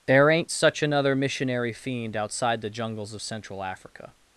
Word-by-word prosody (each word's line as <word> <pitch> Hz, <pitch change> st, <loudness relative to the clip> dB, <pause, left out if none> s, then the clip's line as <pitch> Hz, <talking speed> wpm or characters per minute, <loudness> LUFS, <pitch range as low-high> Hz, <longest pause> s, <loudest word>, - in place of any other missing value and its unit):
There 140 Hz, +2 st, +8 dB
ain't 160 Hz, +2 st, +3 dB
such 155 Hz, -1 st, +3 dB
another 140 Hz, -2 st, +3 dB
missionary 125 Hz, -3 st, -1 dB
fiend 115 Hz, -2 st, -7 dB
outside 110 Hz, +2 st, -1 dB
the 110 Hz, -, -6 dB
jungles 110 Hz, -1 st, -7 dB
of 105 Hz, -, -11 dB
Central 100 Hz, -3 st, -8 dB
Africa. 95 Hz, 0 st, -12 dB
120 Hz, 165 wpm, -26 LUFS, 110-135 Hz, -, There